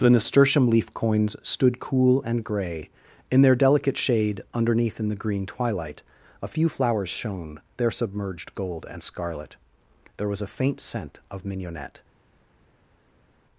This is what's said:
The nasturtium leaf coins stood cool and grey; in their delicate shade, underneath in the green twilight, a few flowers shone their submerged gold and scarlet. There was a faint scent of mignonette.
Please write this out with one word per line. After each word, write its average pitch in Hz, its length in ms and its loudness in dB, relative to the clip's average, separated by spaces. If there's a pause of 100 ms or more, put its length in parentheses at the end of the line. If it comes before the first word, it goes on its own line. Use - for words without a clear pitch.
The 123 80 6
nasturtium 131 580 6
leaf 113 280 2
coins 107 480 0
stood - 360 2
cool 127 440 2
and 117 200 -4
grey; 90 460 -4 (420)
in 131 120 6
their 131 100 6
delicate 135 440 2
shade, 107 440 0 (100)
underneath 117 480 0
in 107 100 -2
the 104 120 -6
green 101 240 -2
twilight, 92 560 -6 (400)
a - 60 -8
few 160 220 -2
flowers 117 420 -2
shone 87 500 -8 (200)
their 120 120 0
submerged 98 640 -6
gold 90 340 -6
and 82 140 -10
scarlet. 80 540 -6 (580)
There 104 140 -4
was 101 120 -4
a 101 140 -8
faint 135 240 -2
scent - 400 -4 (100)
of 95 160 -12
mignonette. 90 540 -8 (1600)